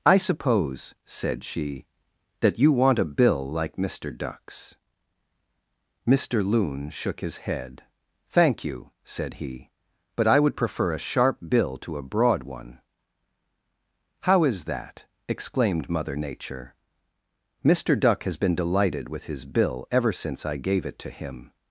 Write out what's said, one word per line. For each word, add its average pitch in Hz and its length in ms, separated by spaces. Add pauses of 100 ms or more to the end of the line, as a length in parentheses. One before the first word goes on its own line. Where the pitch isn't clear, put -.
"'I 175 140
suppose,' 110 760 (120)
said - 380
she, 71 420 (540)
'that 101 200
you 147 120
want 127 280
a 95 60
bill 76 440
like 80 280
Mister 90 340
Duck's.' - 640 (1300)
"Mister 117 380
Loon 80 460
shook - 300
his 85 180
head. 65 460 (460)
'Thank 165 340
you,' 65 260 (140)
said - 320
he, 65 340 (460)
'but 110 120
I 123 120
would 147 180
prefer 104 340
a 78 80
sharp 127 380 (100)
bill 78 320
to 78 180
a 69 60
broad 104 400
one.' 62 360 (1400)
"'How 185 220
is 104 200
that?' 65 420 (220)
exclaimed 104 640
Mother 80 260
Nature. 67 580 (880)
'Mister 160 320
Duck 110 280
has 87 140
been 90 180
delighted 85 520
with 71 180
his 69 200
bill 71 460
ever 120 200
since 78 360
I 76 100
gave 90 280
it 62 140
to - 120
him.' 65 400 (180)